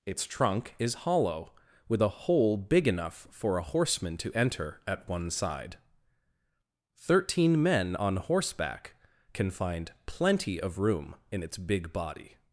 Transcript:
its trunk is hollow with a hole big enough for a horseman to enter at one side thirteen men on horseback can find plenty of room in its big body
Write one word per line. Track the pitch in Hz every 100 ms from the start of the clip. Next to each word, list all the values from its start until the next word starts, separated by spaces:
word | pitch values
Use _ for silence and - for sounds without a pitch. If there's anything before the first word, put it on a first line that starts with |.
its | - 92
trunk | - - 123 98 - -
is | 117 117
hollow | 175 180 98 80 - - _ _ -
with | 113
a | 104 -
hole | - 170 110 107
big | 98 170 139
enough | 87 82 - -
for | - 110 90
a |
horseman | 85 160 165 - 90 82
to | 113
enter | 110 123 - 76 - -
at | 95 -
one | 87 85
side | - 92 71 62 - _ _ _ _ _ _ _ _ _ _ _
thirteen | _ - 170 165 - 165 160
men | 165 143 90
on | 92 101 92
horseback | - 180 - - 76 - - _ _ _ _
can | - 95
find | - 92 85 82 - -
plenty | - 180 196 - 85
of | 92 85
room | 104 90 73 - _
in | 101
its | 80 -
big | 87 98 85
body | 92 80 - - _ _